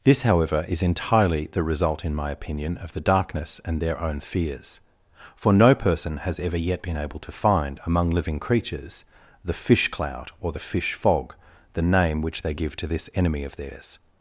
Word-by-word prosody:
This, 135 -1 +7
however, 80 -8 +3
is 90 -3 -1
entirely 90 -3 +2
the 90 - 0
result, 80 -1 0
in 75 -3 -3
my 75 -1 -3
opinion, 75 +4 -6
of 85 - -13
the - - -7
darkness 95 0 +2
and 80 -2 -3
their 80 0 -2
own 80 -3 -3
fears; 75 -5 -3 0.5
for 105 - +3
no 115 +7 +9
person 85 - 0
has 85 +4 -3
ever 90 -1 -2
yet 90 +2 -2
been 90 -3 -6
able 75 0 -6
to - - -13
find, 70 -1 +1
among 85 0 +2
living 80 -3 -1
creatures, 120 +3 -1 0.4
the - - -3
fish - - +5
cloud - - -7
or - - -4
the - - -7
fish - - -1
fog, - - +1 0.4
the 85 - -2
name 85 -3 +3
which 80 +1 -3
they 75 -2 -3
give 80 -1 -5
to - - -4
this - - -1
enemy 80 -6 0
of 70 - -10
theirs. 70 -1 -7
85 Hz, 195 wpm, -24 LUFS, 75-90 Hz, 0.5 s, no